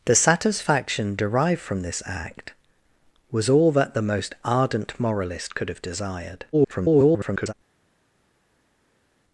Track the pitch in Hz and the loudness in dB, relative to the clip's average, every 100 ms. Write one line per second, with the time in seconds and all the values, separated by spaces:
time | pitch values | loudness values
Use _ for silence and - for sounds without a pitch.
0 | - 117 - 170 220 202 - 143 110 - | 2 4 4 4 0 -2 0 0 0 -4
1 | 104 101 104 123 160 170 - 98 87 - | -4 -2 0 0 0 -2 -4 -6 -4 -8
2 | - 92 82 - - - _ _ _ _ | -8 -10 -10 -14 -20 -20 _ _ _ _
3 | _ _ _ 113 110 143 165 139 - 113 | _ _ _ -2 4 6 6 4 2 0
4 | 107 104 - - - 127 131 113 104 - | 0 -2 -4 -8 0 2 2 -2 -6 -4
5 | 117 104 90 85 - - 90 85 92 87 | -2 -2 -4 -6 -10 -8 -8 -8 -10 -8
6 | 101 92 85 92 - 156 139 - 165 151 | -8 -8 -10 -14 -4 0 0 0 4 6
7 | 143 165 98 98 104 - _ _ _ _ | 6 4 -2 -4 -4 -8 _ _ _ _
8 | _ _ _ _ _ _ _ _ _ _ | _ _ _ _ _ _ _ _ _ _
9 | _ _ _ | _ _ _